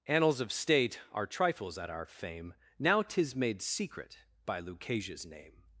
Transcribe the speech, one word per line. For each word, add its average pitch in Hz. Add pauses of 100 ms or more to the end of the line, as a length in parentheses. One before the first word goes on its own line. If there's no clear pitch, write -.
Annals 156
of 117
State - (120)
are 104
trifles 101
at 85
our 82
fame, 85 (240)
Now 190
'tis 151
made 117
secret - (220)
by 95
Lucasia's 90
name. 78 (140)